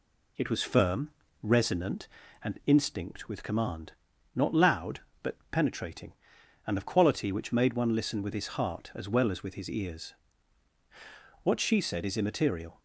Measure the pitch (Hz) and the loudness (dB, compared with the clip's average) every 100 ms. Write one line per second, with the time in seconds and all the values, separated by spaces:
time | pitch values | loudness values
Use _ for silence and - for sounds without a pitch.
0 | _ _ _ - 123 117 - 127 92 98 | _ _ _ -6 -2 0 2 4 4 2
1 | 147 _ _ _ 107 120 113 90 92 - | -4 _ _ _ 2 4 4 0 -2 -4
2 | - - - - 113 - - 143 - 101 | -8 -20 -20 -8 -8 -4 4 4 4 -6
3 | 87 - - 104 - 107 107 82 80 - | -8 -10 -10 -8 -2 -2 -2 -4 -12 -18
4 | _ _ _ - 135 160 170 87 87 135 | _ _ _ -2 2 4 4 2 -6 -10
5 | - _ - - _ 165 147 - 87 - | -14 _ -8 -8 _ 0 0 0 -8 -8
6 | 90 _ _ - _ _ - 98 - 185 | -16 _ _ -20 _ _ -4 -4 2 6
7 | 165 - 101 92 - 120 127 120 117 113 | 6 4 -2 -4 0 2 2 2 0 0
8 | - 110 101 101 - - 98 82 - - | -2 -4 -4 -6 -6 -4 -4 -4 -10 -10
9 | 98 117 120 92 98 101 90 110 92 80 | 0 2 2 -2 -8 -8 -6 -6 -6 -8
10 | - _ _ _ _ _ _ _ _ - | -14 _ _ _ _ _ _ _ _ -20
11 | - - - - - 220 - 220 - 87 | -20 -20 -20 -2 0 2 2 2 2 -2
12 | 101 110 101 - 156 85 82 - | -2 0 -2 2 0 0 -8 -14